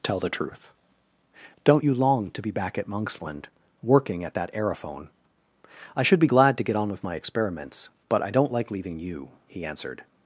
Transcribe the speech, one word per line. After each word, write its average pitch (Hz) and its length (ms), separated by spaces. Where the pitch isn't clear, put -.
Tell 95 160
the 90 100
truth. - 420
Don't 147 220
you 143 100
long 123 380
to - 100
be 107 100
back 95 280
at 101 80
Monksland, 90 580
working 113 400
at 80 120
that 90 180
aerophone?" 82 560
"I 139 80
should 175 160
be 160 80
glad 131 320
to 117 60
get 104 140
on 107 120
with 98 140
my 87 120
experiments, 82 760
but 107 140
I 101 80
don't 131 220
like 117 180
leaving 90 280
you," 80 300
he 85 180
answered. 71 380